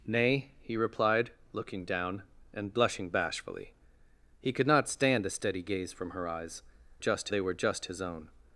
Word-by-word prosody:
"Nay," 130 +4 +3
he 115 - -6
replied, 115 +1 +3 0.2
looking 95 -2 -7
down, 90 +1 -2 0.3
and 100 -1 -7
blushing 105 -5 +2
bashfully. - - -3 0.7
He 130 - 0
could 135 +3 +2
not 150 -2 +7
stand 130 -6 +4
a - - -1
steady 95 -1 -2
gaze 90 -1 -4
from 90 -2 -8
her 90 -1 -5
eyes, 85 0 -7 0.3
just - - 0
they 100 -1 +1
were 95 -1 -1
just 90 - 0
his 90 0 -8
own. 85 -4 -7
100 Hz, 170 wpm, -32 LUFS, 90-120 Hz, 0.7 s, not